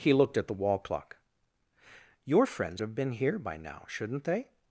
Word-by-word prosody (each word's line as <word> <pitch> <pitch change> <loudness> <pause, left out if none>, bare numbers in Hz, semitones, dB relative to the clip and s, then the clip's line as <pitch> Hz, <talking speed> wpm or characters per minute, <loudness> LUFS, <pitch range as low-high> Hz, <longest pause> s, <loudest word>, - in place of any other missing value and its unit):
He 145 - +7
looked 135 0 +6
at - - +1
the 110 - -4
wall 100 0 +2
clock. - - -7 1.1
"Your - - +6
friends 90 +5 -4
have 110 +1 -4
been 135 0 -1
here 135 +5 +1
by 80 - -7
now, 80 -1 -13
shouldn't 135 +6 -5
they?" 225 +10 -1
115 Hz, 190 wpm, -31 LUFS, 100-140 Hz, 1.1 s, He